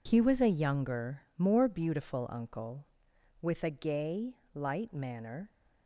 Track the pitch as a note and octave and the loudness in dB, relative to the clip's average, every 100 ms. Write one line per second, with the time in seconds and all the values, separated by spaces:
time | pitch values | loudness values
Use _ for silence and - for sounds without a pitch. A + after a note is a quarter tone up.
0 | - A3+ A#3 C4 A#3+ D#3 D3 C#3+ C3 A#2+ | 4 4 6 4 4 4 2 0 0 -2
1 | A#2 C#3 _ - F#3 A3+ B3+ F3 E3 D3+ | -4 -8 _ 0 4 4 4 2 0 -2
2 | - C3 B2 A#2 A#2 A2+ A2+ C3+ - _ | -4 -6 -4 -6 -8 -8 -8 -10 -16 _
3 | _ _ _ _ E3 E3 E3+ C#3 D#3 D3 | _ _ _ _ -4 -2 -4 -4 -2 -2
4 | D3+ F#3 A#3+ - _ D3 C#3 D3+ A3+ D3+ | -2 -4 -6 -10 _ -6 -4 -4 -6 -6
5 | C3 A#2 A2+ C3 G#3 _ _ _ | -6 -8 -10 -10 -12 _ _ _